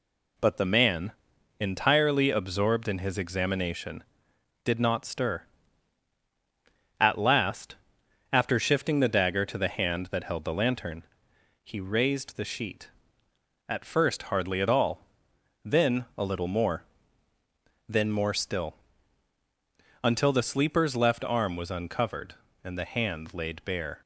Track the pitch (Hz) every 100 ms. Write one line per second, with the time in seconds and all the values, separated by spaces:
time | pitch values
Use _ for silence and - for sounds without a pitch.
0 | _ _ _ _ 110 - 95 107 123 85
1 | 98 - _ _ _ _ 101 92 135 147
2 | 151 143 139 107 92 90 104 113 113 95
3 | 98 92 87 95 92 95 90 85 - 80
4 | - _ _ _ _ _ - 113 120 117
5 | - - 123 87 - _ _ _ _ _
6 | _ _ _ _ _ _ _ _ _ _
7 | 107 90 110 139 95 - - - _ _
8 | _ _ _ 127 - 123 - 143 - 147
9 | 127 104 90 95 98 104 95 - 90 87
10 | 90 92 - 85 78 82 120 127 87 82
11 | - _ _ _ _ _ - 101 95 110
12 | 131 139 - - 101 - 110 - - _
13 | _ _ _ _ _ _ - 107 - 165
14 | 156 - - 98 92 95 98 135 92 85
15 | _ _ _ _ _ _ 107 147 147 123
16 | 120 - 98 92 90 104 107 82 - _
17 | _ _ _ _ _ _ _ _ - 110
18 | 107 104 104 101 - 98 80 - _ _
19 | _ _ _ _ _ _ _ _ _ _
20 | 120 117 143 131 - 135 151 170 160 120
21 | 120 - - 117 101 87 85 90 87 -
22 | 113 78 - - _ _ 92 90 85 120
23 | 110 80 78 85 80 80 - 90 76 76